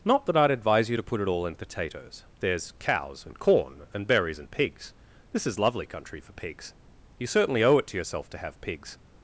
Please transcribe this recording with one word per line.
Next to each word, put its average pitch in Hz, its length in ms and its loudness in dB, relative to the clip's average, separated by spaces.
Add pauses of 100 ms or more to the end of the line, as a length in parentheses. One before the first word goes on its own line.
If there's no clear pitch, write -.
"Not 269 220 4
that 170 120 2
I'd 147 120 6
advise 110 400 4
you 117 80 0
to 113 60 -2
put 107 180 -4
it 98 80 0
all 87 160 0
in 85 120 -6
potatoes. 73 680 -10 (160)
There's 90 320 -2
cows 69 540 -4
and - 120 -18
corn 73 540 2
and 101 160 -6
berries 87 300 2
and 71 120 -16
pigs. - 440 -4 (380)
This - 140 -4
is 107 120 -4
lovely 104 280 0
country 78 360 -14
for - 100 -20
pigs. - 420 -14 (440)
You 123 80 -6
certainly 139 360 2
owe 135 160 8
it - 100 0
to 98 100 -6
yourself 80 320 -6
to - 80 -12
have 78 240 -12
pigs. - 360 -10 (260)